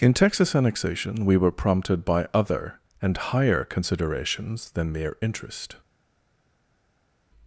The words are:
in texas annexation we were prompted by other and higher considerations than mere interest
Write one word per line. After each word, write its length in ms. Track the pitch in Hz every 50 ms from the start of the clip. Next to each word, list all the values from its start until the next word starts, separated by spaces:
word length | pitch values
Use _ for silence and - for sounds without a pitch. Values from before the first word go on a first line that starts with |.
in 140 | - 123 127
texas 400 | - 196 208 - - 185 - -
annexation 680 | 143 127 117 - - - 87 85 - - 95 107 110 104
we 120 | 98 95
were 140 | 92 90 90
prompted 520 | - - - 104 92 95 90 - 98 85 -
by 240 | - 85 87 85 - -
other 460 | 107 104 - 82 - - - - _ _ _ _ _
and 160 | - 95 90
higher 480 | - - - - 127 135 127 92 71 65
considerations 1040 | - - 92 87 - 98 78 85 78 73 65 71 - - - - - 110 113 - -
than 220 | _ 87 82 80
mere 240 | 78 78 78 76 - _
interest 540 | 113 110 107 - - - - - - - - - _ _ _ _ _ _ _ _ _ _ _ _ _ _ _ _ _ _ _ _ _ _ _ _ _ _ _ _ _ _ _ - -